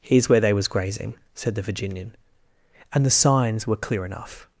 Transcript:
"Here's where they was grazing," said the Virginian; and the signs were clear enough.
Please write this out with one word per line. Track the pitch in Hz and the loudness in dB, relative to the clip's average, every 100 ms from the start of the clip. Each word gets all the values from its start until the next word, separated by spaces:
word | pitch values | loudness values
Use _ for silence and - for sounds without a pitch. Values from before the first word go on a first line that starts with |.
"Here's | - 131 120 | 4 2 6
where | 117 | 4
they | 107 | 4
was | 101 98 | 2 0
grazing," | 101 92 101 104 - _ | -2 -4 -6 -10 -12 _
said | - 123 | -6 -6
the | 104 | -4
Virginian; | 98 95 98 92 101 - _ _ _ _ _ _ - | -6 -6 -6 -8 -12 -18 _ _ _ _ _ _ -4
and | 143 | 0
the | 135 | 2
signs | - 143 135 117 110 113 | 4 4 4 2 -2 -2
were | |
clear | 107 - 104 | -4 -2 -4
enough. | 92 98 - - - _ | -6 -12 -14 -18 -20 _